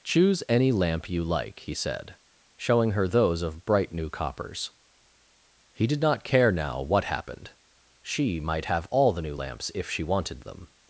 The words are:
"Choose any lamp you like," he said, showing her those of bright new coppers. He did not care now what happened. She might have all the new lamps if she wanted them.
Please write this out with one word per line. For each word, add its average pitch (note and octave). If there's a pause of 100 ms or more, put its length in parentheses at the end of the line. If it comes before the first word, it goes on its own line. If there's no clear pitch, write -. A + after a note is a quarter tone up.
"Choose F#3
any B2+
lamp E2+
you F2
like," D#2
he -
said, - (420)
showing A#2
her G2
those F2+
of E2
bright G2+
new D#2+
coppers. - (1000)
He -
did D3
not D3+
care B2+
now C#2+
what F2
happened. - (500)
She G2+
might D#2+
have E2+
all C3
the E2+
new D2
lamps C2+
if -
she -
wanted D#2+
them. - (200)